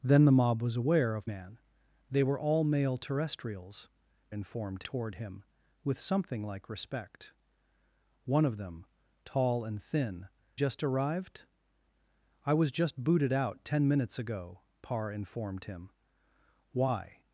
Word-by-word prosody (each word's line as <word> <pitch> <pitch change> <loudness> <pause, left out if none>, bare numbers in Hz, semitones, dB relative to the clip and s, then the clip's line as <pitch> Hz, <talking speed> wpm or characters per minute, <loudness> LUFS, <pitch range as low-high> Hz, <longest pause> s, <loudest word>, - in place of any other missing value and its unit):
Then 145 +3 +9
the 145 - +10
mob 120 -3 +6
was 120 -1 0
aware 125 -1 +4
of 110 +1 -5
Man 100 0 -9 0.5
they 140 0 +5
were 140 +1 +1
all 150 +2 +3
male 140 -4 +2
Terrestrials 120 - -5 0.4
informed 100 -2 -7
toward 115 -6 -5
him, 100 -3 -10 0.4
with 135 -3 -1
something 165 - -2
like 100 -2 -9
respect. - - -8 0.9
One 150 +4 +4
of 125 -7 0
them, 90 -3 -10 0.4
tall 125 -3 +1
and 105 -2 -6
thin, 95 - -3 0.3
just 140 -2 -1
arrived?" 145 +6 -1 1.0
"I 145 - +4
was 155 -3 +4
just 140 -3 -1
booted 145 -5 +4
out, 135 -1 -1
ten 150 -1 +2
minutes 140 -4 +2
ago," 95 -7 -7 0.2
Parr 110 -4 -4
informed 100 -1 -7
him. 95 -2 -11 0.8
"Why?" 110 -8 -1
120 Hz, 135 wpm, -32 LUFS, 105-140 Hz, 1.0 s, the